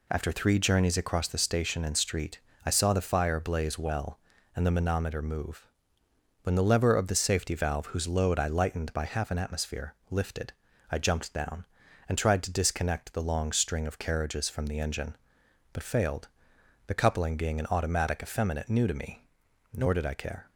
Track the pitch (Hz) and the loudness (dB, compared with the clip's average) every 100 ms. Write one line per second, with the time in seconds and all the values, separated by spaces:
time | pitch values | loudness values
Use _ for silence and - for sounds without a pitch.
0 | _ 87 - - 104 101 98 92 92 90 | _ -2 -2 0 2 4 4 4 4 2
1 | - 85 - 82 - 85 80 85 80 73 | 0 -2 -2 -2 0 0 -2 -2 -2 -2
2 | - 80 76 - _ _ - - 101 95 | -2 -2 -4 -8 _ _ 0 2 4 2
3 | - 92 87 80 80 85 78 - 80 76 | 2 2 2 0 0 0 0 -2 -2 -2
4 | 71 - _ _ _ - 90 85 85 82 | -4 -10 _ _ _ 0 2 4 2 0
5 | 82 80 76 78 73 76 _ _ _ _ | 0 -4 -4 -4 -6 -12 _ _ _ _
6 | _ _ _ _ - 92 95 117 120 110 | _ _ _ _ 0 4 6 6 6 4
7 | 95 92 - 95 - 85 76 73 - 90 | 2 0 2 0 0 -2 0 -2 -4 -6
8 | 85 90 92 80 73 80 92 87 78 - | -2 2 2 2 0 2 0 0 -4 -4
9 | 76 110 107 87 90 - - 69 67 _ | -4 -4 -2 -2 -4 -6 -6 -8 -10 _
10 | _ 92 95 - - - _ _ - 82 | _ -2 -2 -6 -10 -14 _ _ -6 -2
11 | 87 85 - 76 73 82 - _ - - | 0 0 -2 -6 -6 -8 -14 _ -20 -20
12 | - 95 117 98 92 90 90 - 87 82 | -4 0 4 2 2 0 0 0 -2 -2
13 | - - 82 80 78 - - 82 78 - | -4 -4 0 0 0 -2 -2 -2 -4 -6
14 | - 80 76 76 - - 73 76 78 71 | -2 -2 -2 -4 -6 -4 -4 -2 -4 -4
15 | 73 - _ _ _ _ _ - - 127 | -6 -10 _ _ _ _ _ -10 -2 0
16 | 82 71 - _ _ _ _ _ - - | 0 -4 -10 _ _ _ _ _ -6 4
17 | 113 - 80 78 80 78 78 90 80 85 | 4 4 -2 -2 -2 -2 0 0 0 0
18 | 80 78 - - 104 76 - 113 117 71 | 0 -2 -4 -2 0 -2 0 2 2 0
19 | - - _ _ _ _ _ - - 87 | -8 -12 _ _ _ _ _ -2 0 2
20 | 73 69 - 85 - | 0 -4 -8 -10 -14